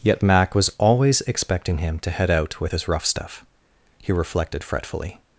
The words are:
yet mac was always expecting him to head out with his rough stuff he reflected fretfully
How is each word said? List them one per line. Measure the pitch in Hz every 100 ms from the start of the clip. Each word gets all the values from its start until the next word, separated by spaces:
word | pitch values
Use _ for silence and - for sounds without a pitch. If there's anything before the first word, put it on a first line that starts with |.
yet | 110 95
mac | 101 95 92 101
was | 95 -
always | 104 123 139 135
expecting | - - - 92 - 76
him | 82 82
to | -
head | 85 90
out | 82 76 -
with | 85
his | 85 -
rough | 82
stuff | - - - - - _ _ _ _ _
he | -
reflected | 90 82 87 82 73
fretfully | - - - 82 90 - _